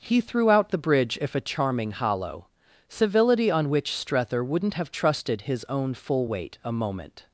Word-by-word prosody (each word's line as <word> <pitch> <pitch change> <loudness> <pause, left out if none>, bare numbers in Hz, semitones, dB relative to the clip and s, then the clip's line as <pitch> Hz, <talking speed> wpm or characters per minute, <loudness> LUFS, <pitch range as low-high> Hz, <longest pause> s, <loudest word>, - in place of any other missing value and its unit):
He 240 +2 +3
threw 235 0 +1
out 210 -1 +6
the 190 - -1
bridge 140 -7 +2
if 145 -1 -4
a 140 - 0
charming 130 -8 -2
hollow 100 -2 -4 0.4
civility 225 +2 +4
on 155 -3 +1
which 145 -1 0
Strether 125 -2 -1
wouldn't 175 +10 -1
have 175 -7 -5
trusted 145 - 0
his 125 +1 -4
own 135 -1 -2
full 130 0 -2
weight 115 - -7
a 120 - -5
moment. 105 -5 -6
140 Hz, 180 wpm, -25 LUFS, 120-195 Hz, 0.4 s, out